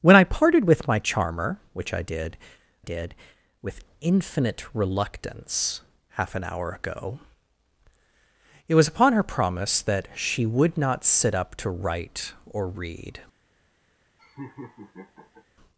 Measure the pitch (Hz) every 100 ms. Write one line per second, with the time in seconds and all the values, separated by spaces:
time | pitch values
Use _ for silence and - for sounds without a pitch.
0 | 160 190 180 - 320 330 180 151 - 107
1 | - - 85 85 92 202 _ 95 85 90
2 | 85 80 80 - - - _ _ - 85
3 | 85 - - _ _ _ 101 - - _
4 | 160 190 - - 120 - - 110 95 95
5 | 101 - - - - - - - _ _
6 | _ - 92 95 87 87 87 92 - -
7 | 104 131 - _ _ _ _ _ _ _
8 | _ _ _ _ _ - - 160 156 -
9 | 254 220 - - 92 87 101 - - 98
10 | - - - - 113 120 165 165 135 127
11 | - - 113 98 90 - 104 90 90 85
12 | 87 - - - - 104 95 92 87 -
13 | - - - _ _ _ _ _ _ _
14 | _ _ _ - 139 - 120 - 101 87
15 | 98 - - - _ _ _